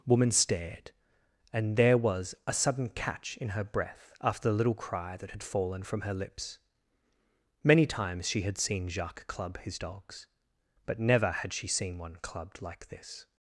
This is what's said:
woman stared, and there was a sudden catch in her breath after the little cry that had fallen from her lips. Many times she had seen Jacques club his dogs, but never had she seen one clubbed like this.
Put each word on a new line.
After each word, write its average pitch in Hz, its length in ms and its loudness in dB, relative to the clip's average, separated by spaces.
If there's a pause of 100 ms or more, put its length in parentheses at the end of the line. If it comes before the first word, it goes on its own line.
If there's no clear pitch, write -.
woman 120 260 6
stared, - 600 0 (600)
and 110 240 0
there 120 200 8
was 95 380 0 (120)
a 110 60 -2
sudden 131 360 0
catch - 480 -6
in 120 120 -4
her 101 140 -2
breath - 580 -6
after 117 280 0
the 107 60 4
little 113 180 4
cry 92 440 -6
that 98 140 -12
had 104 120 -12
fallen 95 400 -2
from 107 180 -4
her 104 120 -2
lips. - 460 -6 (1040)
Many 151 220 8
times 90 420 -4
she 110 140 0
had 98 160 -2
seen 90 320 -2
Jacques 85 380 -8
club 90 320 -8
his - 180 -10
dogs, - 520 -12 (580)
but 113 140 -4
never 113 320 4
had - 200 -6
she - 160 -8
seen 90 300 -4
one 85 240 -10
clubbed - 400 -10
like 85 260 -12
this. - 380 -16 (180)